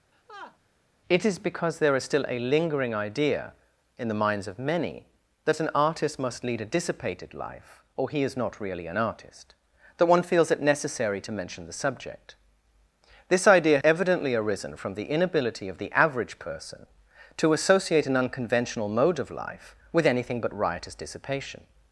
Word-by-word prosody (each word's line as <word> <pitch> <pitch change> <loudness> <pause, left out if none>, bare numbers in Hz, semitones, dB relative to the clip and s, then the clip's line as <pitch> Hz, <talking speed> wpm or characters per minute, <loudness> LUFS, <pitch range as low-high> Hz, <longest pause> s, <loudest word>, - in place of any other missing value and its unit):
It 180 +3 +4
is 200 -6 +1
because 170 -3 -3
there 150 -3 +4
is 130 - -2
still 140 0 0
a 125 - -3
lingering 135 -1 0
idea 105 +8 -2 0.5
in 120 - -5
the 105 -1 -3
minds 105 -1 0
of 95 - -12
many 145 - -3 0.4
that 155 +1 +1
an 160 - -1
artist 150 0 +1
must 130 -2 -5
lead 120 -2 -3
a 105 - -11
dissipated 170 0 -4
life - - -13
or 130 - -2
he 150 -2 -2
is 130 -1 -3
not 120 - -4
really 90 -4 -7
an 85 - -9
artist, - - -5 0.4
that 175 - +6
one 175 0 +6
feels 170 -2 +3
it - - +1
necessary 145 -8 0
to 105 - -10
mention 90 -3 -9
the 85 - -16
subject. 90 - -6 0.9
This 185 +2 +3
idea 160 -8 +8
evidently 160 -5 +3
arisen 105 -4 -3
from 100 - -8
the 105 0 -6
inability 150 - -1
of 90 - -11
the - - -8
average - - +2
person - - -12 0.5
to 160 -1 +3
associate 165 -2 +4
an 135 -1 +1
unconventional 120 -3 -1
mode 120 - +2
of - - -7
life - - -11 0.2
with 170 -1 +3
anything 125 -1 +1
but - - -4
riotous - - -3
dissipation. 135 0 -8
140 Hz, 165 wpm, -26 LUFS, 110-160 Hz, 0.9 s, idea